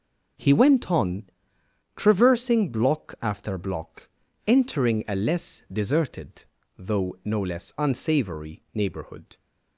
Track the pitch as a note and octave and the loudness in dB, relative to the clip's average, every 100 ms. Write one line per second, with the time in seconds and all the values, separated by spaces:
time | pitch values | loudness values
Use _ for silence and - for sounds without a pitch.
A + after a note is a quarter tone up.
0 | _ _ _ _ C#3 C#3+ C#4+ C4 - E3+ | _ _ _ _ 2 4 6 4 2 0
1 | F#2+ F#2 - _ _ _ _ _ _ - | 0 -4 -10 _ _ _ _ _ _ 0
2 | G#3 F#3 B3 A#3+ - A#3 F3 A2+ B2 D3+ | 2 6 4 4 2 0 0 2 0 0
3 | - - A2 G2+ - F#2+ F#2+ E2+ E2 - | -6 -6 -4 -4 -6 -6 -4 -6 -8 -18
4 | - _ _ _ - C4 B3+ D3+ A#2+ A2 | -20 _ _ _ 2 2 2 0 2 0
5 | G#2+ G2 A2 E3+ - - _ G2+ G2+ D3 | -2 -2 0 -2 -6 -12 _ -4 0 0
6 | D3 - D2+ - - _ _ - F#2 G#2 | -2 -6 -14 -18 -20 _ _ -14 -2 -2
7 | F#2 - G#2+ G#2+ F#2+ E2+ - - D3 B2+ | -2 -4 -4 -2 -2 -4 -8 -4 -2 0
8 | - D#3 G2 D#2 D#2 F#2+ _ A2+ G2 E2 | 0 0 0 -6 -10 -12 _ -4 -2 -4
9 | - G2 - - _ _ _ | -12 -14 -18 -20 _ _ _